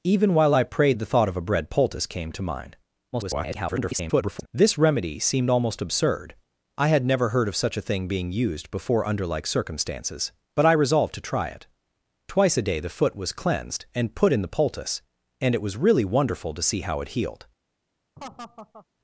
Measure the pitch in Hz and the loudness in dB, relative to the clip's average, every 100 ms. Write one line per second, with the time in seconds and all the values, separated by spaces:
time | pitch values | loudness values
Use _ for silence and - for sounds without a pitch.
0 | 180 196 202 165 156 139 120 - 147 117 | 2 2 4 4 6 4 2 2 4 2
1 | 107 127 104 90 87 92 78 - 127 - | 2 2 2 0 0 -2 0 0 0 0
2 | - 90 80 78 92 67 - - _ _ | -6 -6 -8 -6 -6 -6 -10 -20 _ _
3 | _ 123 98 71 76 - 87 - 95 - | _ -6 -4 -4 -4 -4 -4 -2 -2 -4
4 | 82 139 101 - - 117 160 - 156 135 | 0 0 0 -6 -10 2 2 4 2 4
5 | 87 76 - 135 127 123 117 - 90 - | -2 -4 -2 0 2 2 0 -2 -4 0
6 | 156 92 90 - _ _ _ - 147 151 | 0 0 -6 -18 _ _ _ -2 2 2
7 | 127 131 117 123 107 - 120 - - 98 | 2 2 2 2 0 0 -2 -4 -2 -2
8 | 92 95 90 98 120 78 - 95 - 117 | 0 -2 -2 0 0 -2 -6 -8 0 0
9 | 104 104 90 78 - - - 78 - 67 | 2 -2 -2 -4 -2 -2 -2 -6 -6 -6
10 | - 76 - _ _ - 160 165 135 151 | -8 -8 -10 _ _ 2 4 4 4 4
11 | 101 - - 123 78 - - _ _ _ | 2 -4 -6 -4 -4 -8 -20 _ _ _
12 | _ _ - - 196 139 101 80 85 - | _ _ -2 2 4 2 0 -2 -4 0
13 | 143 - 90 - 180 95 60 - - 120 | 0 0 -8 -4 -2 -2 -4 -12 -8 -4
14 | 117 - 202 123 92 - 143 - - - | -4 2 2 4 0 0 0 -2 -8 -10
15 | _ _ _ _ 131 117 101 95 190 180 | _ _ _ _ 0 0 -2 0 4 4
16 | 98 117 135 87 87 78 - 98 85 73 | 2 0 0 -2 -6 -4 -4 -2 -4 -4
17 | 71 123 80 52 - _ _ _ _ _ | -4 -4 -4 -6 -20 _ _ _ _ _
18 | _ - 262 - 233 - 208 220 _ _ | _ -16 -16 -14 -18 -18 -20 -20 _ _